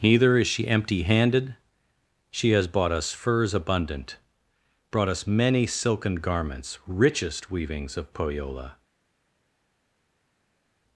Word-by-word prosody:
Neither 120 +3 +6
is 115 - +3
she 115 - -1
empty 110 -4 +1
handed, 120 +4 +3 0.8
She 115 - +1
has 100 -4 +4
bought 90 -1 0
us 80 -2 -2
furs 115 -3 0
abundant, 85 -9 -3 0.7
Brought 105 -3 0
us 95 +1 -4
many 120 +3 +3
silken 105 -5 -1
garments, 80 -6 -5
Richest 90 - 0
weavings 75 -6 -6
of - - -9
Pohyola. 70 -3 -7
95 Hz, 110 wpm, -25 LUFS, 80-115 Hz, 0.8 s, Neither